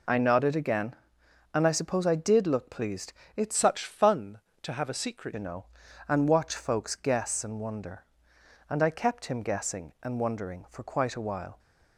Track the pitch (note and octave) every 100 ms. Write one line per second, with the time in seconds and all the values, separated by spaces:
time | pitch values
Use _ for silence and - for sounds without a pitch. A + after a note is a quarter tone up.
0 | - B2 B2 B2 C#3+ D#3 C#3+ G#2+ G#2+ -
1 | _ _ _ _ _ D#3 D#3+ D#3 E3+ F#3
2 | F3+ E3 F3+ A3 F3+ B2+ - - A2 F#2+
3 | - _ - - G#3+ - G3+ - - -
4 | G#3+ F3+ G2+ G#2+ _ _ - C3 C#3+ C3
5 | B3 - B2 A2 F#2+ F2 - - - -
6 | - D3 C#3+ D#3+ D#3 - - A2+ - -
7 | C#3 A#2+ - - A2 G#2+ A2 G#2+ F2+ F#2
8 | _ _ _ _ - - _ D3 D#3+ -
9 | A#3+ A#3 - A#2+ G#2+ G2 - G2+ D#2+ _
10 | B2+ B2 A#2 A2 F#2 F2+ - - - C#3+
11 | B2+ - G#2+ F#2+ F2+ - _ _ _